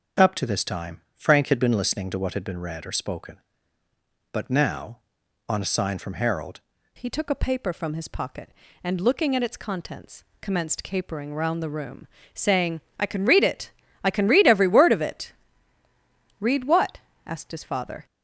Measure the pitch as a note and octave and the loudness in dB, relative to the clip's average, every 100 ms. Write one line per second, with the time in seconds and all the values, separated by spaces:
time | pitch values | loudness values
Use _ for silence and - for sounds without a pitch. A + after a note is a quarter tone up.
0 | _ - F#3 - A#2 G2+ - F2 E2+ E2+ | _ 4 4 4 -2 -2 -2 -6 -8 -12
1 | _ _ - D3 C#3 B2+ A#2+ A2 F#2+ - | _ _ 4 4 4 2 4 2 0 -2
2 | F#2 F#2+ F#2+ G2 G#2 F2 F2 E2 - - | -4 -4 -2 -4 -6 -6 -6 -8 -8 -8
3 | - E2+ - - _ _ _ _ _ _ | -6 -6 -8 -20 _ _ _ _ _ _
4 | _ _ _ G#2+ A2+ C3+ C3 C#2+ D#2 A#2+ | _ _ _ -6 0 2 2 -2 -10 -14
5 | _ _ _ _ - G#2+ F#2+ - G2 G2 | _ _ _ _ -4 -4 -2 -2 -2 -2
6 | - F2+ A#2 E2 D#2 - _ _ _ - | -6 -4 -2 -2 -6 -14 _ _ _ -12
7 | B3 - D4+ C#4+ - C4 G3 E3 D#3+ D#3 | -8 -6 -4 -2 -2 -2 -4 -4 -6 -6
8 | - - C#3 - - _ - _ F3+ F3+ | -8 -8 -8 -10 -18 _ -20 _ -4 0
9 | G3+ C4+ D4+ C4 A#3+ - - F#3 - C3+ | 0 2 0 0 -2 -6 -8 -8 -8 -14
10 | - - _ _ - F#3 D#3+ - - F#3+ | -14 -20 _ _ -4 -2 -2 -6 -4 -6
11 | - D3+ C#3+ D3 D#3+ E3 D#3+ D3+ C3+ - | -4 -8 -6 -2 -2 -2 -4 -6 -8 -12
12 | - _ - - - F#3 F3 D#3+ _ - | -20 _ -18 -4 2 2 2 -4 _ -8
13 | G3+ F#3 G3 F#4+ G#3+ - - _ _ _ | -4 0 4 6 4 -2 -14 _ _ _
14 | F#3+ - G3+ D#4+ E4 G3 F#3+ G#3 E4+ F#3 | -2 0 4 6 8 6 6 6 6 4
15 | D3+ - - _ _ _ _ _ _ _ | 0 -6 -16 _ _ _ _ _ _ _
16 | _ _ _ _ G#3+ C4+ B3+ F4 - - | _ _ _ _ -2 -2 2 2 2 -6
17 | _ _ - E3 - D#3+ - C3+ - - | _ _ -12 -12 -10 -14 -6 -6 -6 -10
18 | - _ | -14 _